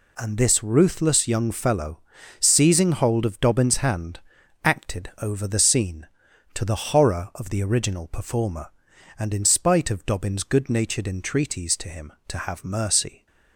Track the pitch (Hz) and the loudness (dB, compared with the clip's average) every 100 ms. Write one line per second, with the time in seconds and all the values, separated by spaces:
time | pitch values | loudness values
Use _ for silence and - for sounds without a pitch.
0 | _ - 113 107 123 - 107 120 185 - | _ -10 -6 0 2 2 4 4 4 4
1 | 160 147 - 113 117 - 127 101 76 80 | 0 2 0 0 0 0 -2 -2 -4 -12
2 | _ - - - - - 151 165 185 151 | _ -20 -20 -2 2 6 6 6 2 2
3 | 123 113 113 - 123 117 127 - 139 90 | 2 2 0 2 2 4 2 2 0 -2
4 | 82 87 - _ _ _ 160 156 - 90 | -6 -14 -20 _ _ _ -2 -2 -6 -12
5 | 92 - 107 104 104 101 - 135 95 80 | -12 -8 -6 -6 -4 2 2 2 0 -6
6 | - _ _ _ _ - 101 110 - 147 | -18 _ _ _ _ -6 -2 -2 2 4
7 | 139 87 92 - 92 101 98 120 107 92 | 4 2 -8 -12 -6 -4 0 0 -2 -6
8 | 85 - - 120 113 80 - _ _ _ | -8 -8 -4 -4 -2 -6 -12 _ _ _
9 | - - 107 101 101 - 170 180 - 104 | -20 -8 -4 -2 0 2 4 2 2 -4
10 | - 98 104 98 - 139 135 113 110 - | -2 -2 -2 -4 0 0 2 -2 0 -4
11 | 101 92 - 139 151 - 85 - 82 80 | -6 -6 -4 -2 -2 -6 -4 -4 -6 -12
12 | 76 _ - 92 - 87 90 104 107 - | -16 _ -12 -8 -6 -8 -6 -4 0 -2
13 | - - _ _ _ | -2 -14 _ _ _